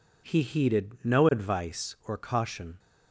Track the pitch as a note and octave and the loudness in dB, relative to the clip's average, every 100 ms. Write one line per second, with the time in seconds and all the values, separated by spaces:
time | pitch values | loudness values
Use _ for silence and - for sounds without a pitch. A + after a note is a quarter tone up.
0 | _ _ - E3 C3 D#3 C3 G#2+ G2 A2+ | _ _ -2 0 0 0 2 2 -2 -6
1 | A#2 B2+ D#3 B2 G2 F#2+ E2+ - - - | 2 6 6 4 0 -2 -4 -8 -12 -12
2 | - G#2 - A#2+ A2+ - E2+ F2 _ _ | -10 -8 -2 -2 -2 -6 -12 -14 _ _
3 | _ | _